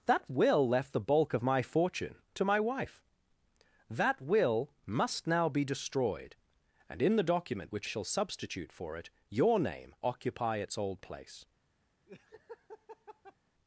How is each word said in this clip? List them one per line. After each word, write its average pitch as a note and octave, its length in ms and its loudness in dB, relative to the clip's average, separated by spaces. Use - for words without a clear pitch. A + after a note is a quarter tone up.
That D4+ 220 2
will D3+ 400 4
left B2 260 0
the G#2+ 120 0
bulk D3 280 4
of A2+ 100 0
my C3 200 2
fortune - 540 -2
to G3 100 -2
my G3+ 160 2
wife. A#3 420 -6
That F#3+ 320 0
will C#3 480 2
must D#3 400 -2
now E3 220 2
be C#3+ 160 0
destroyed; A#2 720 -4
and E2 140 -4
in G3+ 140 4
the F3 140 0
document D3 420 -2
which G#2 160 -6
shall G2+ 220 -6
substitute - 640 -6
for D#2+ 240 -8
it, E2+ 140 -12
your F#3+ 300 2
name C#2 340 -4
occupy A#2 540 -4
its G2+ 200 -6
old G2 220 -4
place. - 460 -16